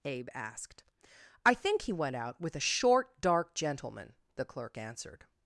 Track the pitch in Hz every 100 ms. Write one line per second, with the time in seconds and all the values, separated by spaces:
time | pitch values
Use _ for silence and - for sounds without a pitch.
0 | 143 127 120 131 110 - - - _ _
1 | - - - _ 240 247 392 415 - 175
2 | 143 127 117 - 165 143 - - 247 254
3 | 254 _ 185 170 165 - 156 135 120 110
4 | - _ _ - 127 131 117 - 110 113
5 | - - - _